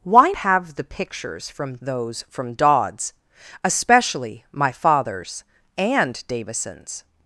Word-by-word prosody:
Why 245 - +8
have 185 -6 +1
the - - -6
pictures - - -9
from 135 -4 -9
Those 120 -3 -6
from 120 -3 -8
Dodd's; 145 +4 +2 0.5
especially, 125 - +3
my 140 -2 0
father's, 125 - 0 0.3
and 200 - 0
Davison's? 115 -2 -7
140 Hz, 105 wpm, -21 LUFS, 120-185 Hz, 0.5 s, Why